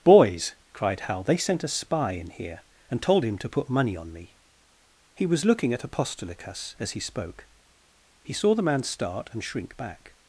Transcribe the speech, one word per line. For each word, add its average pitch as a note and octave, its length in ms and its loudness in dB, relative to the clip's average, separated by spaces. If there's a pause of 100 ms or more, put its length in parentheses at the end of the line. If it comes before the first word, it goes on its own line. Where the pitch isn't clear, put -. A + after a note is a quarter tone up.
"Boys," B2+ 520 8 (180)
cried G2 280 -2
Hal, F#2 220 -4
"they D#3+ 140 2
sent F3 260 -2
a D#3+ 40 -6
spy C#3 460 -2
in E2 180 -8
here, E2+ 320 -12 (260)
and A#2+ 120 -2
told F#3 220 4
him G#2+ 140 -2
to - 120 -10
put - 200 -4
money B2+ 260 0
on E2 160 -12
me." E2 260 -18 (760)
He G3 120 -2
was E3+ 200 0
looking G#3 280 4
at B2+ 100 -4
Apostolikas - 960 -8
as A2 120 -6
he - 80 -10
spoke; - 480 -10 (760)
he C#3 100 -10
saw G#3 220 2
the A3 80 0
man C#3+ 200 2
start - 500 -6
and A2 100 -6
shrink - 340 -8
back. - 380 -14 (140)